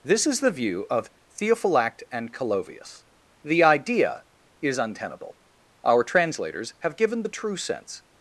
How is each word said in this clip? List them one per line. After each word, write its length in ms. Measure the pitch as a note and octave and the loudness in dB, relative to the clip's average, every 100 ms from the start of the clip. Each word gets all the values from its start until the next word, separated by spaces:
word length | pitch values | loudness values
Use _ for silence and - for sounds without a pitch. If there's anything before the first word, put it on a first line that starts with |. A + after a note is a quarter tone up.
This 220 | C3 A3 | 2 2
is 140 | D#4 B3 | 2 2
the 100 | C4 | 0
view 380 | D3 A2+ F2+ G2+ | 0 -4 -4 -2
of 220 | A#2+ G#2+ _ _ - | -4 -4 _ _ -6
Theophylact 600 | G#3 A3+ G#3 C#3+ A2+ - - | 0 2 4 2 2 -4 -10
and 220 | A#2+ A#2 | -8 -8
Calovius. 680 | - B2 G2 E2+ - - - _ _ _ _ | -6 -2 -2 -4 -14 -18 -20 _ _ _ _
The 200 | D3 E3 | 0 4
idea 640 | D#3+ D3 C#3 A#3+ G2 - _ _ _ _ | 6 4 2 0 0 -2 _ _ _ _
is 200 | D3 C3 | -4 -2
untenable. 580 | A2+ G#2 G#2 - - - _ _ _ _ | -4 -6 -10 -10 -16 -18 _ _ _ _
Our 200 | - A#2+ | 4 4
translators 720 | A#2+ F3+ E3+ - E2 D#2 A#2 - | 4 2 2 -2 -6 -6 -10 -6
have 180 | E3 D3+ | -6 0
given 260 | A3 A#3 | 0 0
the 80 | G#3 | -6
true 300 | - A3 F#3 | -6 -6 -6
sense. 460 | - F2+ - - _ _ | -6 -8 -8 -20 _ _